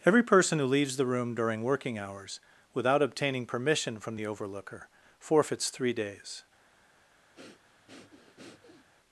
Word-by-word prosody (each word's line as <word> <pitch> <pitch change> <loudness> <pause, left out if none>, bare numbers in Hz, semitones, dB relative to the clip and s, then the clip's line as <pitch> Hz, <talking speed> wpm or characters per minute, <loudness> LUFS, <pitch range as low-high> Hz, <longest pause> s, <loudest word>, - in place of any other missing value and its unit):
Every 240 +8 +7
person 185 -6 +6
who 140 - +1
leaves 135 0 +1
the 140 - +2
room 125 -2 -2
during 115 -1 -1
working 130 -2 -2
hours, 100 -1 -11 0.3
without 140 +4 +3
obtaining 135 -1 -1
permission 125 -1 -1
from 110 +2 -9
the 110 -1 -7
overlooker, 100 -2 -10 0.3
forfeits 155 -2 +1
three 125 -2 -2
days. 100 -4 -8
125 Hz, 120 wpm, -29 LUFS, 110-140 Hz, 0.3 s, Every